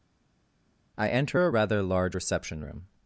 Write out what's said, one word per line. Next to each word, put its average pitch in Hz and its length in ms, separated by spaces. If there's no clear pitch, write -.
I 107 120
enter 147 360
a 170 60
rather 107 320
large 92 340
reception 85 500
room. 76 260